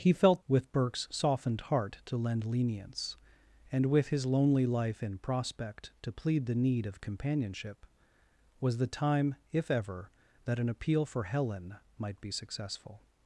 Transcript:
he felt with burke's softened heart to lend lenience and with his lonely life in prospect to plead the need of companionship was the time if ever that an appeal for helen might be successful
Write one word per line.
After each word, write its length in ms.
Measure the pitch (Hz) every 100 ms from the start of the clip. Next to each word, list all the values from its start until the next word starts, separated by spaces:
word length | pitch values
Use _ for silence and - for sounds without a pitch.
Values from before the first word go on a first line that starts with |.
| 180
he 60 |
felt 280 | 170 190 180 -
with 240 | 135 -
burke's 340 | 143 123 - -
softened 520 | - 156 131 127 110 -
heart 280 | 139 98 - -
to 100 | 123
lend 260 | 117 113
lenience 720 | 110 120 123 104 95 - - - - - _ _ -
and 140 | 131
with 240 | 131 147 139
his 160 | 147
lonely 400 | 127 135 143 139
life 360 | 127 120 113 107
in 160 | 110 95
prospect 760 | - 127 123 - 113 - - _
to 100 | -
plead 340 | - 160 156
the 140 | 120 120
need 260 | 131 123
of 140 | 104 95
companionship 880 | - 101 139 151 107 95 107 101 - _ _ _ _ _ _ _
was 200 | 131 117
the 160 | 127
time 420 | - 147 147 143 135 _
if 180 | 160 160
ever 400 | 127 98 90 95 _ _ _
that 160 | - 120
an 80 | 120
appeal 380 | 113 - 156
for 180 | 147 127
helen 540 | 92 143 131 98 90 101 _ -
might 220 | 104 98
be 140 | 104
successful 720 | - 107 - 101 - - 104 _ _